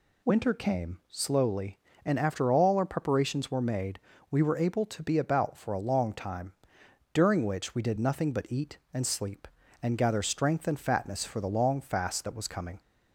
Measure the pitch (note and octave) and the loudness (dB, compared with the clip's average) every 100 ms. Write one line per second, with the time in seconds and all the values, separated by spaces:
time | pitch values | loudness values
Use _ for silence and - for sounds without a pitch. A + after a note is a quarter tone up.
0 | _ _ - A3 B3 G#3+ G3+ F#2 E2+ F2+ | _ _ 2 4 2 0 -2 -2 -4 -10
1 | _ - - C#3 B2 G2 G2 - _ _ | _ -8 0 2 2 0 -6 -10 _ _
2 | - C#3 D3+ - B2+ C3 F#3 G3 F#3 - | -2 0 0 0 2 6 4 4 0 -2
3 | - C3+ C#3 C#3+ C3 C3 A#2+ G#2 F#2+ F#2+ | 2 2 2 -2 -4 -2 0 -2 -4 -8
4 | _ - _ C#3 D#3 D#3 F3 G#3+ G#3+ - | _ -20 _ 2 2 2 0 0 -4 -6
5 | D#3 D#3+ C3 C#3 - - - G2 A2 C3 | 0 0 2 2 2 -4 -4 -4 0 0
6 | A#2 G#2 G2+ F2+ F#2 _ _ _ - _ | 0 -4 -8 -8 -10 _ _ _ -20 _
7 | _ - F#3 G3+ G#2+ F#2+ - A#2+ A#2 G#2+ | _ 4 4 4 0 -2 -4 -2 -2 0
8 | B2 C#3 D#3 A#2+ - B2 D3+ - _ C3 | 0 0 -2 -2 -4 -6 -6 -12 _ -6
9 | B2+ - G2+ G2 - _ _ - A#2+ A#2 | -4 -4 -6 -8 -18 _ _ -6 -4 2
10 | A#2+ A2 F#2+ - C#3+ D#3+ - D3 - B2 | 2 2 -2 0 0 0 -2 -2 0 -2
11 | - G2 - A2+ F#2+ G#2+ B2+ C#3 - G2+ | -2 -10 -6 -4 -2 2 2 0 -2 -2
12 | F2+ - - A2+ - - F2 G2 _ _ | -2 -4 -8 -8 -8 -8 -8 -12 _ _
13 | _ | _